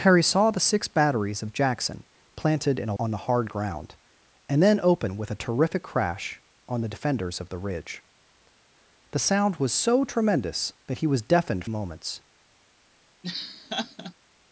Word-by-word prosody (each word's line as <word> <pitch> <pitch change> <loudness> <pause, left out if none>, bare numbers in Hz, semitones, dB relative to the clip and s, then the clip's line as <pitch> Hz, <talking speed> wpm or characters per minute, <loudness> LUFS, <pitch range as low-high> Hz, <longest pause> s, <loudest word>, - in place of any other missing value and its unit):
Harry 180 -3 +8
saw 195 +7 +6
the 220 - -1
six 210 -1 +4
batteries 115 -10 +1
of 110 0 -8
Jackson 130 -2 0 0.3
planted 145 -3 +1
in 110 - -5
a 100 - -2
on 115 -1 -2
the 105 +1 -6
hard 120 -3 +1
ground, 100 -7 -6 0.5
and 145 +4 +4
then 205 0 +6
open 175 - +2
with 105 0 -7
a - - -3
terrific 155 - 0
crash - - -3 0.3
on 120 -2 -3
the 115 - -3
defenders 105 -6 -3
of 90 - -11
the 90 - -7
ridge. 90 -4 -8 1.1
The - - -1
sound 200 -2 +3
was 135 -5 0
so 245 +4 +4
tremendous 220 -5 0
that 130 - -5
he 160 - 0
was 135 -5 +2
deafened 160 - +1
moments. 105 -8 -6
130 Hz, 155 wpm, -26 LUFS, 105-175 Hz, 1.1 s, Harry